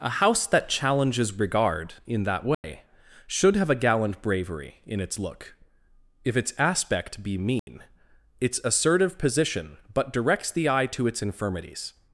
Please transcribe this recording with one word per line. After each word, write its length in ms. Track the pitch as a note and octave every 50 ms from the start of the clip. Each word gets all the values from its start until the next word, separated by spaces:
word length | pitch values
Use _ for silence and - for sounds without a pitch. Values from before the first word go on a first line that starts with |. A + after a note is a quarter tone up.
A 180 | - B2 A#2+ -
house 280 | G3 G#3 A#3 - -
that 200 | - - D#3+ -
challenges 680 | - - - C#3+ C3+ C#3 C#3 C#3 C3+ A#2 A#2+ A#2+ G2+ G2
regard 560 | G2+ G#2+ F2+ - G#2+ A2+ G2 D#2+ D#2+ D#2+ E2+ - - -
in 160 | - A#2 G#2+ G2
that 200 | G2+ F#2+ E2+ F2
way 380 | B2 D#3 - - D#2+ C#2+ - _ _ _ - - - - - -
should 280 | - - - - F#3+ G3+
have 140 | G3+ F#3+ D#3
a 60 | C#3
gallant 440 | A#2+ B2 A#2+ A2+ A2+ A2 G#2 F#2+ - -
bravery 540 | G#2+ G2 F#2 F2+ F2+ E2+ D2+ C#2 C2 - _ _
in 160 | - A2 G2+
its 200 | F#2 F2 - -
look; 360 | G2 F2 - - - - - _ - _ _ _ _ _ _ - _ _ _ _ -
if 120 | B2+ A2+
its 200 | B2+ A2+ - -
aspect 640 | - C#3 E3 F#3 - - - A2 F2+ - - - A2
be 160 | G2 G2+ G2
mean, 460 | F#2 F#2+ G#2+ C3 A2+ _ - A#1+ - - - - _ _ _ - - _ _ _ -
its 200 | B2+ B2 - - -
assertive 560 | A#2+ - - - D#3 E3+ F#3 F#3+ F3+ F3+
position 580 | - D#3 C3+ B2 D3 D#3+ D3+ - F#2 D#2+ D2+ D2 - _ - -
but 200 | - C3+ - -
directs 380 | B2 A#2 C#3+ F#3+ G#3 - -
the 180 | - F3 D#3+ D3
eye 160 | C3 C3+ C3
to 200 | C3 - - B2
its 160 | A#2 A2 -
infirmities. 680 | G#2 G#2 - - G#2+ G2+ F#2 E2+ E2 - C#2+ - - - _ _ _ _